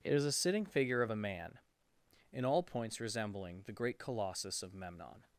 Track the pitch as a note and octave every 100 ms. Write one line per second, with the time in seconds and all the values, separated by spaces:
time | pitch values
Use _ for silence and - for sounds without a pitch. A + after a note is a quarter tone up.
0 | - C#3+ C#3+ C#3 F3+ G#3 G3+ C#3+ C3 B2
1 | A#2 G#2+ G#2 F#2 E2+ D#2+ _ _ _ _
2 | _ _ _ C3+ B2+ D#3+ - B2 A2+ -
3 | A2+ A2+ G#2 G2 F#2 F2+ G#2 A2 A#2+ -
4 | - A#2 G2 F#2 G2 - F#2 F#2+ F2+ E2+
5 | C#2+ G#2 -